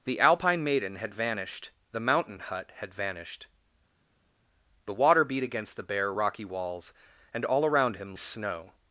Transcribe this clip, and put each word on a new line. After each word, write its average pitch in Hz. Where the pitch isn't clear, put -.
The 127
alpine 170
maiden 123
had 107
vanished, 107
the 113
mountain 117
hut -
had 98
vanished, 92
the 101
water 151
beat 131
against 120
the 107
bare 98
rocky 104
walls 90
and 120
all 139
around 139
him 98
snow. 95